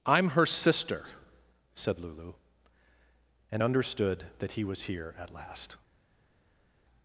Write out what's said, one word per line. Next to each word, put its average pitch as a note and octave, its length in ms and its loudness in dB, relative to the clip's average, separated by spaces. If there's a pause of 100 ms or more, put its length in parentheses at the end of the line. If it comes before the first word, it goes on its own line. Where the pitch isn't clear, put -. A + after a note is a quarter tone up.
"I'm E3+ 240 6
her D#3 180 6
sister," - 600 2 (680)
said F2+ 240 -2
Lulu, E2+ 340 -12 (1160)
and A2 120 0
understood A2 680 0 (120)
that G2 140 -6
he A2 100 -4
was F#2+ 200 -6
here E2 360 -8
at F2 140 -12
last. - 440 -10 (1300)